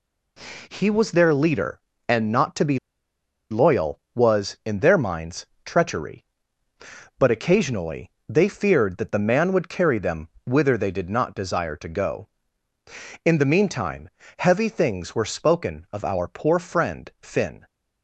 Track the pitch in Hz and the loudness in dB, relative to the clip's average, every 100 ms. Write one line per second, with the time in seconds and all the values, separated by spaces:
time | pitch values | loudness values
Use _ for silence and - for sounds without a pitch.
0 | _ _ _ _ - - - - 196 214 | _ _ _ _ -20 -18 -18 -2 0 2
1 | 220 170 170 143 165 120 65 - _ _ | 2 4 4 4 2 0 -2 -8 _ _
2 | - 117 107 120 151 - 156 131 _ _ | 0 0 2 0 0 -2 0 0 _ _
3 | _ _ _ _ _ 110 160 110 78 - | _ _ _ _ _ 2 4 4 -2 -8
4 | _ 120 117 107 98 - 113 101 143 196 | _ 2 4 4 -2 -10 -8 0 2 2
5 | 104 82 82 - - _ - 170 165 90 | 0 -6 -10 -14 -20 _ -2 0 0 -4
6 | 62 - _ _ _ _ _ _ - - | -10 -14 _ _ _ _ _ _ -20 -20
7 | - _ 131 113 - 196 143 110 82 69 | -20 _ 2 2 2 2 2 -4 -6 -8
8 | - _ - 113 196 - 202 160 101 87 | -14 _ -2 2 2 0 2 2 2 -2
9 | 110 104 104 127 180 190 - - 175 113 | -4 -2 2 2 2 0 -4 0 0 2
10 | 90 82 78 _ - 131 139 117 101 92 | -2 -6 -10 _ -2 2 2 0 -2 -4
11 | 90 113 123 - 92 98 85 76 85 85 | -4 -2 -2 -6 -6 -4 -4 -8 -8 -4
12 | 92 57 - _ _ _ _ _ _ - | -4 -6 -14 _ _ _ _ _ _ -20
13 | - - - 165 135 170 208 - 87 67 | -20 -2 0 2 4 4 2 -2 -8 -8
14 | 78 _ - - 170 185 220 - 151 92 | -16 _ -20 -2 2 2 0 0 -2 -2
15 | 85 117 104 - 147 170 98 78 - 104 | -6 -4 -4 0 0 0 -2 -10 -12 -8
16 | 82 95 87 - 151 175 - 175 131 69 | -4 -4 -4 -2 0 0 0 -2 -2 -6
17 | - _ - 139 92 55 _ _ _ _ | -14 _ -6 -4 -4 -8 _ _ _ _